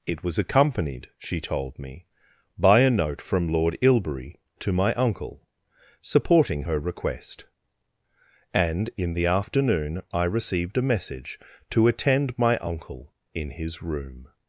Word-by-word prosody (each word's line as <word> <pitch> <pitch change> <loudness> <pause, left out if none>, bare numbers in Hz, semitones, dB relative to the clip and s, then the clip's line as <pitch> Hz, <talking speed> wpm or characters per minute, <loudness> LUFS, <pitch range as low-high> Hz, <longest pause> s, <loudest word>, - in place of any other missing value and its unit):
It 85 -1 -4
was 90 -3 -2
accompanied, 90 - +1
she - - -5
told 65 -1 -5
me, 70 +5 -12 0.5
by - - +7
a 130 +1 +6
note 80 - 0
from 90 -3 -1
Lord 80 +1 +1
Ilbury 95 - +2 0.2
to 100 - -2
my 95 +2 +2
uncle, 120 -5 -2 0.6
supporting 155 - +3
her 80 -2 -2
request; 90 +3 -5 1.1
and 85 +7 +1
in 90 -3 -3
the 85 0 0
afternoon 95 - 0
I 85 0 +1
received 90 0 -1
a 130 +1 +1
message 85 - -3 0.3
to 115 +1 +5
attend 130 +1 +2
my 120 -1 +3
uncle 80 -5 -9 0.2
in 75 -4 -6
his 80 0 -7
room. 70 -6 -8
85 Hz, 135 wpm, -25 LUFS, 75-115 Hz, 1.1 s, by